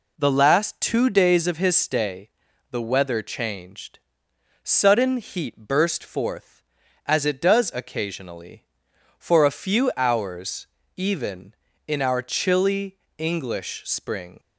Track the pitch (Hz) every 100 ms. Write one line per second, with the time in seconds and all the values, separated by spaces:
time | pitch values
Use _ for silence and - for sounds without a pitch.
0 | _ _ 143 135 143 180 214 - - 233
1 | 254 190 180 175 165 156 185 175 - 123
2 | 104 92 101 _ _ _ _ 123 113 131
3 | 135 117 - - 113 101 90 98 - _
4 | _ _ _ _ _ _ - - 202 208
5 | 254 254 - 180 135 - 107 139 165 -
6 | - 143 113 87 _ _ _ _ _ _
7 | - 156 143 131 175 233 202 123 - 123
8 | 101 - 92 85 87 101 _ _ _ _
9 | _ _ - 165 147 - 185 214 269 -
10 | 127 120 101 90 95 - - _ _ -
11 | 190 180 113 92 95 _ _ _ - 147
12 | 131 127 123 - - 185 196 196 196 _
13 | _ - 160 170 127 104 - - - -
14 | - 104 90 92 _